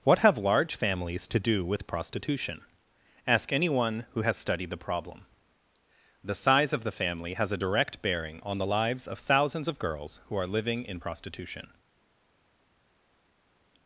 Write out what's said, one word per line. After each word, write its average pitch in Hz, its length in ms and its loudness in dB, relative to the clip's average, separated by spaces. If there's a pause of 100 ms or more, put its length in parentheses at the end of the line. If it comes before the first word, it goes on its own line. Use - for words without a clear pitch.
What 151 160 8
have 196 180 6
large 110 360 2
families 90 540 -2
to 110 120 2
do 101 240 2
with 92 220 -2
prostitution? 92 760 -4 (680)
Ask 120 260 4
anyone 123 600 0
who 110 100 0
has 113 120 2
studied 90 360 -2
the 85 140 -10
problem. 85 420 -6 (960)
The 101 100 -4
size 135 400 4
of 120 100 -2
the 110 140 -4
family 87 380 -2
has 104 160 0
a 95 120 -2
direct 101 400 0
bearing 82 420 -4
on 98 160 -4
the 95 80 -2
lives 113 420 -2
of 117 120 -8
thousands 143 480 2
of 151 120 -4
girls 73 500 -4
who 107 80 -4
are 92 100 0
living 113 380 -2
in 90 160 -8
prostitution. - 760 -10 (2000)